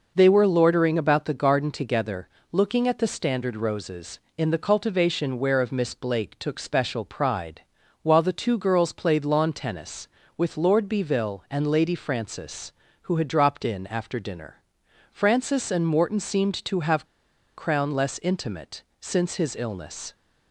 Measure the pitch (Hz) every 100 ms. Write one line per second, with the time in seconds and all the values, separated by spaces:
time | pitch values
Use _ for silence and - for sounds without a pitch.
0 | _ - 185 202 208 170 165 170 165 160
1 | 151 147 151 135 139 143 147 - 123 117
2 | 110 92 - _ _ 175 202 247 247 247
3 | 220 - 151 131 123 107 110 104 98 87
4 | 82 - _ - 160 160 - 208 226 185
5 | 175 - 139 127 135 135 123 131 120 -
6 | 127 117 104 - 151 127 - 139 120 123
7 | 101 - 139 101 82 80 _ _ _ _
8 | 160 156 165 175 - 233 190 185 170 -
9 | 170 156 143 151 160 151 131 90 78 -
10 | - _ _ - 165 - 175 208 196 214
11 | 156 131 107 98 _ 143 147 156 165 175
12 | - 123 107 - 78 - - _ _ _
13 | - 165 147 156 143 - 117 98 95 113
14 | - 123 101 87 76 - _ _ _ _
15 | _ - 208 247 - 277 - 180 165 156
16 | 170 208 - 196 196 185 - 185 156 156
17 | - _ _ _ _ - - 147 143 135
18 | 135 - 180 185 - 90 73 - _ _
19 | - 185 175 - 156 - 117 98 76 -
20 | - _ _ _ _